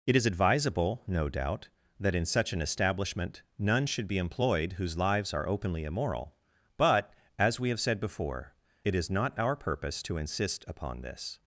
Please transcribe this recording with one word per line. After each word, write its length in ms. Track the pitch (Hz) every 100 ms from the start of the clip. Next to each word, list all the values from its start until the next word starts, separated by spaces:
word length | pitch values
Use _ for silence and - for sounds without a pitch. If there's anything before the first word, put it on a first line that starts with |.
| -
It 80 |
is 100 | 127
advisable, 760 | 110 87 95 139 143 87 85 117 -
no 220 | 90 73
doubt, 400 | 65 69 95 - _ _ _
that 160 | 98
in 100 | 87
such 280 | 82 117 110
an 80 | 90
establishment 840 | 78 - 95 95 98 - 87 - _ -
none 260 | 101 120
should 220 | 139 - 95
be 100 | 98
employed 560 | 87 - 127 87 82
whose 240 | 85 90 82
lives 360 | 95 101 101
are 140 | 78 82
openly 360 | 101 95 82
immoral; 500 | 78 90 135 64 67 _ _ _ _ -
but 360 | 156 107 - - _ -
as 220 | 104 120
we 100 | 123
have 100 | 117
said 200 | - 107
before, 560 | 107 - 78 65 65 _ _ _
it 120 | 104
is 140 | 92 82
not 280 | 95 131 -
our 180 | 117
purpose 460 | 143 - 71 73 -
to 160 | - 85
insist 460 | 78 - 98 - -
upon 340 | - 69 62
this. 380 | 62 - - - _